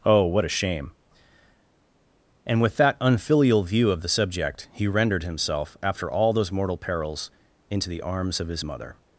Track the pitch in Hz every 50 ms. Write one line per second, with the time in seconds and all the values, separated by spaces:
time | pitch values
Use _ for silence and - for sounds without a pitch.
0 | _ 113 107 104 95 87 85 104 - 76 - - 101 92 87 76 69 - - _
1 | _ _ _ _ _ _ _ _ _ _ _ _ _ _ _ _ _ _ _ _
2 | _ _ _ _ _ _ _ _ _ - 117 113 117 110 - - 147 139 - -
3 | 127 127 127 104 - - 151 151 143 127 113 107 95 85 104 113 120 107 92 82
4 | 78 85 - 117 107 95 87 90 78 73 - - - _ - - 104 101 98 107
5 | 113 113 98 87 82 90 82 76 - - 78 73 76 - - - - 98 95 -
6 | 90 80 62 92 110 113 107 113 104 87 98 95 98 92 90 82 - - 90 82
7 | 78 78 76 73 - - _ _ _ _ _ _ _ _ 101 101 - 92 85 82
8 | - 85 92 95 92 92 87 - 87 82 85 82 80 76 69 58 58 58 - _
9 | _ _ _